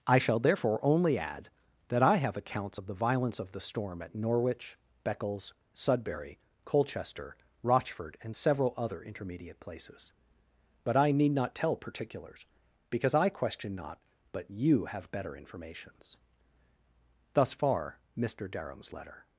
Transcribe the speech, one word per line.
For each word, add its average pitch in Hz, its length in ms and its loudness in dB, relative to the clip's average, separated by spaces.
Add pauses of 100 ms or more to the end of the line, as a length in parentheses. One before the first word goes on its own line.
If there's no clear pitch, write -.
I 127 100 8
shall 113 220 4
therefore 120 440 4
only 156 340 4
add, 76 320 -6 (400)
that 120 140 4
I 190 140 8
have 123 200 0
Accounts 101 420 -6
of 95 80 -10
the 104 80 -6
Violence 120 460 0
of 92 120 -6
the 98 80 -8
Storm 92 420 -4
at 85 140 -12
Norwich, 117 640 -2 (260)
Beccles, 101 500 -4 (200)
Sudbury, 98 640 -2 (260)
Colchester, 90 720 -2 (280)
Rochford, 117 580 0
and 113 140 -8
several 135 440 2
other 104 240 -4
intermediate 90 580 -12
places; - 520 -14 (720)
but 120 140 2
I 147 140 6
need 147 200 4
not 135 240 0
tell 160 200 0
Particulars, - 720 -12 (460)
because 123 240 2
I 160 140 4
question 107 440 -4
not 82 260 -10 (340)
but 90 180 -6
you 113 340 4
have 95 260 -10
better 90 240 -6
Informations. - 840 -14 (1160)
Thus 139 220 4
far 95 420 0 (180)
Mister 113 320 -2
Derham's 78 460 -10
Letter. - 340 -14 (140)